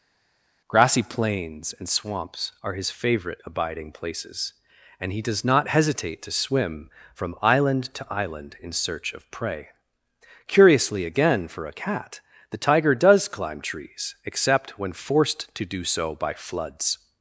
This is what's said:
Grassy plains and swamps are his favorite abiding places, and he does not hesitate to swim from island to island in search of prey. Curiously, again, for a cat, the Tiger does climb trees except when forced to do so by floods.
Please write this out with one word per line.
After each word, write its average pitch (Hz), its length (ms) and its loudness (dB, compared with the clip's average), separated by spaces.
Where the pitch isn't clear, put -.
Grassy 117 360 6
plains 90 720 -4
and 90 100 -10
swamps - 640 -6
are 101 100 -4
his 95 160 -6
favorite 101 560 -2
abiding 80 460 -6
places, - 640 -10
and 95 120 -6
he 107 100 -4
does 107 220 -4
not 135 240 2
hesitate 151 540 0
to - 100 -12
swim 82 580 -2
from 87 280 -6
island 131 520 2
to - 160 -10
island 80 500 -6
in 87 120 -12
search - 420 -6
of - 180 -18
prey. 85 380 -8
Curiously, 135 580 6
again, 107 420 2
for 80 180 -10
a 73 60 -10
cat, - 480 -8
the 107 60 -8
Tiger 151 360 4
does 185 340 6
climb 78 340 -8
trees - 600 -10
except - 540 0
when 98 140 -4
forced - 640 0
to 107 120 -6
do 90 180 -8
so 80 300 -2
by 76 200 -4
floods. - 640 -6